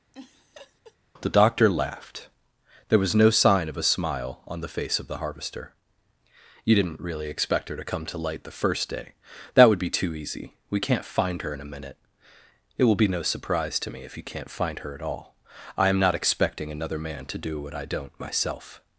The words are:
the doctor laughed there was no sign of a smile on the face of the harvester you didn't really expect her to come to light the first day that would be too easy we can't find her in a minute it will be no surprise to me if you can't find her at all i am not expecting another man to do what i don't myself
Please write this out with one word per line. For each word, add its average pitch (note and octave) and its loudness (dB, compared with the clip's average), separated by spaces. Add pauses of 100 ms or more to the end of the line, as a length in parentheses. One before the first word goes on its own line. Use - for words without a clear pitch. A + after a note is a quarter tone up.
(1200)
the - -2
doctor G#2+ 6
laughed - -6 (600)
there G#2+ 6
was F#2+ 2
no A2 8
sign G2 4
of D2 -8
a - -4
smile C#2 -2
on E2+ -6
the E2 -6
face D2 -4
of C#2 -8
the D2 -4
harvester - -8 (920)
you A2 6
didn't F2 0
really D#2 -6
expect - -2
her D2+ -4
to - -10
come E2 -4
to - -8
light D#2+ -4
the D#2 -12
first - -2
day - -8 (400)
that B2 10
would G2 4
be F2 -2
too E2+ -2
easy - -10 (160)
we G#2 -2
can't A2 -2
find F2+ -2
her D2+ -6
in C#2+ -8
a C#2+ -10
minute C#2 -12 (800)
it C3 4
will A2 6
be G#2 4
no F2+ 0
surprise - -2
to - -6
me - -12
if - -12
you D#2 -10
can't - -10
find E2 -4
her D2 -10
at C#2+ -12
all D#2 -8 (400)
i G2 4
am F#2+ 4
not F#2 4
expecting - -2
another D#2 -4
man D#2 -8
to - -8
do D#2+ -6
what D2 -8
i D2 -8
don't D2 -8
myself - -6 (160)